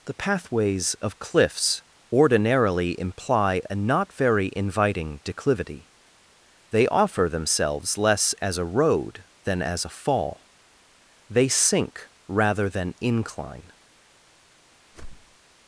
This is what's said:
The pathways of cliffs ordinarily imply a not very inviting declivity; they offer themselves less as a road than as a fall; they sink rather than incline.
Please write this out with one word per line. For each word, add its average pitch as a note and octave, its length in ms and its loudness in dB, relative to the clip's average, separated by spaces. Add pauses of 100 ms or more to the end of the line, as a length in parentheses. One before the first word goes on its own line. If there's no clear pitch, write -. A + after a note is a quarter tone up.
The - 100 -10
pathways G#2+ 800 -2
of - 240 -8
cliffs - 640 0 (280)
ordinarily A2+ 880 4
imply F#2+ 680 0
a G2 60 -6
not B2+ 360 0
very A2 440 2
inviting F#2+ 680 -2
declivity; F2 680 -4 (800)
they A2+ 160 4
offer F#3 420 0
themselves D#2 720 -2
less G#2+ 420 2
as F#2+ 160 -4
a F2 80 -2
road F#2+ 600 0 (180)
than F#2 180 -2
as E2+ 240 -4
a E2 80 -14
fall; - 560 -4 (800)
they A#2+ 180 2
sink - 600 0 (180)
rather G#2 400 2
than F2+ 320 -4
incline. F2+ 760 -4 (1900)